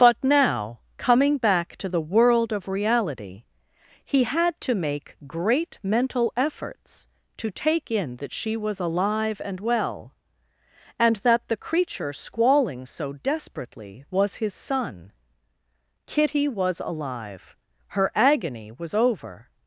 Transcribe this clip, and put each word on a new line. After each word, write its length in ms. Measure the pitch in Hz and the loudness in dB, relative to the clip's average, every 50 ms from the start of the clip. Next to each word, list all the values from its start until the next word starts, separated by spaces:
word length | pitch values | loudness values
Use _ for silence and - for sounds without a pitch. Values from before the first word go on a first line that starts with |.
But 220 | 247 240 233 _ - | 8 6 6 _ 2
now, 560 | 262 285 285 269 180 127 113 104 110 120 _ _ _ _ | 4 4 4 4 4 2 0 -2 -4 -8 _ _ _ _
coming 400 | - - - 240 247 277 285 294 | -4 4 4 6 6 6 4 2
back 400 | 254 - 214 190 175 170 _ - | 2 4 4 4 2 0 _ -10
to 140 | - - 180 | -8 -6 -2
the 100 | 170 170 | -2 -2
world 540 | 156 156 180 220 240 247 240 233 226 214 220 | -2 2 4 4 6 6 4 4 2 0 -4
of 160 | 202 - 196 | -6 -4 -4
reality, 720 | 190 196 208 214 240 240 214 165 131 - 107 95 92 98 _ _ _ _ _ _ _ _ _ _ _ _ | -4 -2 0 0 2 0 0 -2 -4 -6 -8 -12 -12 -14 _ _ _ _ _ _ _ _ _ _ _ _
he 220 | _ _ - 277 247 | _ _ 2 2 2
had 340 | - 254 320 339 349 330 _ | 2 2 0 0 0 0 _
to 120 | - - 240 | -2 -2 0
make 440 | 196 165 147 143 147 _ - - _ 147 | 0 0 -2 -2 -4 _ -12 -20 _ -16
great 500 | 131 - 165 175 208 247 302 339 _ - - - | -8 -6 -2 0 0 0 0 -2 _ -10 -8 -4
mental 480 | 196 208 233 254 254 - 254 233 233 _ | 0 2 2 0 0 0 0 -2 0 _
efforts 680 | 240 269 311 - - - 98 - _ _ - - - - _ _ _ _ _ _ | 0 -2 -2 -2 -6 -10 -10 -10 _ _ -18 -18 -18 -18 _ _ _ _ _ _
to 140 | - - 214 | -6 -6 -6
take 420 | - - - 311 320 339 _ - | -6 -2 0 0 0 0 _ -2
in 240 | 226 208 170 127 123 | -2 -2 -2 -2 -6
that 160 | 123 139 - | -8 -8 -8
she 240 | - - - 214 220 | -6 -6 -4 -4 -4
was 240 | 226 208 214 202 - | -2 -4 -4 -4 -2
alive 640 | 180 170 165 175 190 208 214 220 220 220 208 - - | -2 -2 0 0 0 0 0 0 -2 -2 -4 -4 -6
and 160 | 202 190 180 | -6 -6 -4
well, 540 | 196 226 240 226 180 127 104 82 85 131 _ _ _ _ _ _ _ _ _ _ _ _ _ _ _ - _ | -2 0 0 0 0 -2 -4 -8 -12 -16 _ _ _ _ _ _ _ _ _ _ _ _ _ _ _ -20 _
and 200 | - 233 233 226 | 2 2 2 2
that 320 | 202 - 247 233 240 _ _ | 2 2 2 2 2 _ _
the 80 | 226 | -6
creature 560 | - - - - 339 359 - - - 170 143 143 | -6 -4 -2 0 0 0 0 -4 -6 -6 -6 -6
squalling 720 | - - - - 226 226 247 277 294 262 175 131 123 131 | -8 -10 -8 -2 2 4 4 4 4 2 0 -4 -6 -8
so 260 | - - - 160 139 | -10 -6 -6 -4 -6
desperately 960 | 143 139 - 262 302 320 - - _ 160 127 _ - 123 107 101 98 120 143 _ | -6 -4 -2 -2 -2 -2 -4 -8 _ -10 -10 _ -12 -14 -12 -12 -14 -16 -14 _
was 260 | 185 185 202 202 - | 0 0 0 0 0
his 180 | - 220 208 - | -4 -4 -4 -4
son. 580 | - - - 277 269 233 151 104 87 85 101 _ _ _ _ _ _ _ _ _ _ _ _ _ _ _ _ _ _ _ | -6 -4 -4 -2 -2 -2 -6 -8 -12 -16 -20 _ _ _ _ _ _ _ _ _ _ _ _ _ _ _ _ _ _ _
Kitty 420 | - - 302 302 294 - 294 285 | -4 0 0 0 2 2 0 -2
was 320 | 294 233 196 185 185 175 - | 0 0 0 0 0 -2 -2
alive, 800 | - - 165 156 151 135 127 120 110 104 98 92 - - - _ _ _ _ _ _ _ | -4 -6 -4 -4 -4 -4 -6 -6 -8 -10 -12 -14 -16 -20 -20 _ _ _ _ _ _ _
her 240 | - 202 196 - _ | 0 0 0 2 _
agony 560 | 196 233 269 302 247 196 147 123 113 107 107 | 4 4 4 4 2 -2 -6 -8 -8 -12 -14
was 240 | 117 - 170 160 - | -10 -10 -8 -2 0
over. 560 | 214 240 254 220 - - 101 90 92 120 _ _ _ _ | 2 2 2 0 -2 -8 -12 -12 -14 -18 _ _ _ _